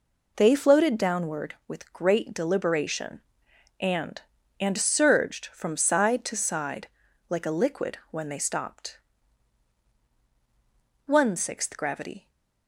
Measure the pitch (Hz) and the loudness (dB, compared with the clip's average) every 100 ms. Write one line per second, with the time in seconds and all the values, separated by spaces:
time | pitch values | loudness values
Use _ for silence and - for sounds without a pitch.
0 | _ _ _ - 214 277 277 285 320 220 | _ _ _ 4 4 6 6 6 6 2
1 | 190 175 165 151 - - - 160 - - | 0 -2 -4 -8 -10 -14 -16 -16 -16 -2
2 | 175 220 - - 165 190 175 160 143 - | 2 2 0 -6 -2 0 0 -2 -2 -6
3 | - - _ _ _ _ _ _ 185 175 | -8 -14 _ _ _ _ _ _ -2 -2
4 | 143 - _ _ _ _ 196 185 - - | -4 -12 _ _ _ _ -4 -2 -2 4
5 | 302 214 - - - - 175 156 - 175 | 4 4 2 -6 -16 -10 -8 -2 0 2
6 | 214 247 - 214 - 165 143 135 - _ | 2 0 -4 -6 -4 -4 -6 -10 -16 _
7 | _ _ _ 170 165 156 262 - - - | _ _ _ -4 -2 0 0 -2 -8 -8
8 | _ 160 151 143 - 156 131 _ - - | _ -10 -8 -6 -4 -4 -6 _ -18 -18
9 | _ _ _ _ _ _ _ _ _ _ | _ _ _ _ _ _ _ _ _ _
10 | _ _ _ _ _ _ _ _ _ _ | _ _ _ _ _ _ _ _ _ _
11 | - 294 254 175 - - - - 147 143 | 2 4 4 -2 -6 -6 -8 -6 -6 -6
12 | - 202 _ _ _ _ | -10 -12 _ _ _ _